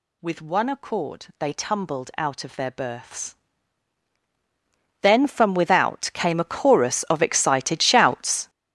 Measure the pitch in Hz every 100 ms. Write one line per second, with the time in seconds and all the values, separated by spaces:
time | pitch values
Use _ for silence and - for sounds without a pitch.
0 | _ _ 170 160 156 185 240 277 - 220
1 | 135 98 - _ 151 - - 208 185 135
2 | 127 - 151 135 135 - 131 - 127 120
3 | - - - _ _ _ _ _ _ _
4 | _ _ _ _ _ _ _ _ _ _
5 | 196 226 277 - 214 180 175 185 117 -
6 | - - 175 165 165 - 277 214 123 -
7 | - 156 165 - - 135 - 160 - 240
8 | 151 - - - - _ _